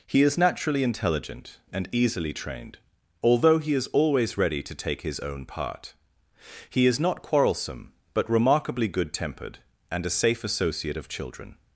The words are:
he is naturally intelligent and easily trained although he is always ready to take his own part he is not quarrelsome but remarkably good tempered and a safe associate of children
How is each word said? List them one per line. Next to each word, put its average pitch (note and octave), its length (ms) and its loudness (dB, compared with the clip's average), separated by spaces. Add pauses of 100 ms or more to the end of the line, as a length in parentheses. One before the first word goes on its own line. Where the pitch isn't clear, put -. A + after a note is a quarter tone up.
he C3+ 160 4
is C#3+ 160 4
naturally D3+ 460 2
intelligent E2 760 -2 (120)
and F#2+ 200 -4
easily G#2 420 0
trained A#1+ 440 -10 (460)
although B2+ 360 6
he D3 140 -2
is C3 140 0
always C#3 500 2
ready D2+ 260 0
to - 120 -10
take D2+ 260 -6
his D2+ 180 -6
own C#2 260 -8
part - 480 -8 (760)
he B2+ 160 2
is B2 140 4
not E3+ 220 0
quarrelsome F2 720 0 (200)
but G#2+ 160 0
remarkably A#2+ 580 2
good F2 260 -2
tempered - 460 -8 (320)
and F2 140 -4
a F2 40 -2
safe A#2 340 0
associate D#2+ 540 -2
of D2 100 -10
children A#1+ 480 -12 (200)